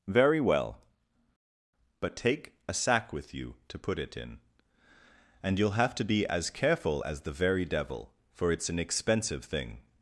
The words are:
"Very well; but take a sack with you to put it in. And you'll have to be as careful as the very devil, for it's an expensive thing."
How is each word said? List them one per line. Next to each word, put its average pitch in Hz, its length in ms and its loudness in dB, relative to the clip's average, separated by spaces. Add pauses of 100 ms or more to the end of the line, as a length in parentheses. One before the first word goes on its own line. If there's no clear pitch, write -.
"Very 135 340 6
well; 69 400 2 (1160)
but - 160 -4
take - 400 -2 (120)
a - 60 -6
sack 117 400 0
with 71 220 -8
you 62 220 -10 (100)
to - 100 -14
put 90 220 -4
it 69 180 -8
in. 60 220 -12 (1040)
And 95 160 2
you'll 104 180 2
have 123 180 2
to 117 100 -2
be 104 200 2
as 87 240 -2
careful 135 540 0
as 73 180 -6
the 78 100 -6
very 90 340 2
devil, 71 480 -4 (180)
for 87 180 0
it's 82 200 0
an 85 100 0
expensive 85 640 0
thing." 57 380 -6 (220)